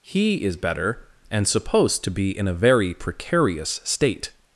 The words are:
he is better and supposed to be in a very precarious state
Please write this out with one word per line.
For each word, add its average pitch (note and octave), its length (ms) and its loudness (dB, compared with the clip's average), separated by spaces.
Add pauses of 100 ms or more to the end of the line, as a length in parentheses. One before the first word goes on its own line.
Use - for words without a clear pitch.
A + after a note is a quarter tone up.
he G#3 420 0
is F#2 140 -2
better F2+ 500 -4 (220)
and G#2 180 0
supposed - 560 2
to F#2+ 80 -2
be G2 260 -2
in G2+ 100 0
a F2+ 60 0
very G2+ 400 4
precarious F2 880 -2
state - 500 -2 (220)